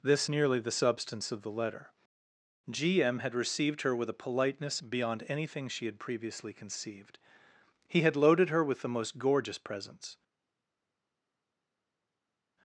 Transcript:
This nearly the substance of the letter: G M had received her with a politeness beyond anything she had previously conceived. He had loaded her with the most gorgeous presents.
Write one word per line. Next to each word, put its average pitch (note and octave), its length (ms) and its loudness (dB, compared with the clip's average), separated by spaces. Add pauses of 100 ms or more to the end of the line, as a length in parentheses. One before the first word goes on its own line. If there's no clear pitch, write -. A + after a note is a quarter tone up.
This C#3+ 240 4
nearly D3 320 2
the A2+ 120 -2
substance A#2+ 600 0
of G#2+ 120 -6
the G#2+ 80 -6
letter: A2 400 -6 (800)
G D#3 320 2
M B2 160 2
had A#2+ 160 -6
received D3 480 0
her B2+ 120 2
with A#2+ 140 -2
a A2 60 -6
politeness C3+ 680 -2
beyond A#2 480 -2
anything D3 400 -6
she A#2 200 -6
had G#2 120 -6
previously A2 540 -6
conceived. G2+ 680 -12 (640)
He - 140 2
had D#3 160 4
loaded D#3+ 340 6
her D#3+ 140 2
with C3+ 200 -2
the B2 60 -4
most A#2 280 -2
gorgeous B2+ 400 2
presents. - 600 -12 (2500)